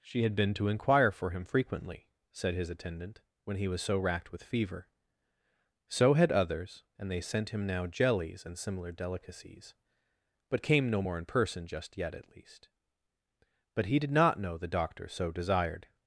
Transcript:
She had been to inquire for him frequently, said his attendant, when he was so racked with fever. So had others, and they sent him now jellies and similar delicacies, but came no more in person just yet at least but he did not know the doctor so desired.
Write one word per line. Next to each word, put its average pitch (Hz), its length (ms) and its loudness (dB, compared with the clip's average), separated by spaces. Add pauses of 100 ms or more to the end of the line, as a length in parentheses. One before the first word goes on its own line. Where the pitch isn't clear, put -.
She 120 200 0
had 107 120 2
been 101 200 2
to 101 120 0
inquire 113 440 4
for 92 180 -4
him 90 160 -4
frequently, 92 640 -2 (220)
said 90 240 -2
his 87 160 -4
attendant, 87 500 -10 (220)
when 101 140 -6
he 101 100 -2
was 90 160 -2
so 98 160 0
racked 90 320 -2
with - 120 -14
fever. 95 460 -4 (1000)
So 135 280 4
had 165 160 4
others, 87 520 -2 (140)
and 98 140 -6
they 90 100 -2
sent 107 280 -2
him 101 180 -4
now 92 180 -2
jellies 90 580 0
and 85 140 -12
similar 90 340 -6
delicacies, 90 840 -10 (760)
but - 140 -2
came 139 260 4
no 104 140 0
more 92 180 -2
in 85 80 -6
person 92 400 0
just 78 320 -10
yet 82 160 -4
at - 160 -14
least - 400 -20 (1040)
but 110 120 0
he 135 140 2
did 143 100 0
not 151 300 4
know 87 180 -4
the 90 80 -6
doctor 87 420 -2
so 87 220 -2
desired. 87 580 0 (180)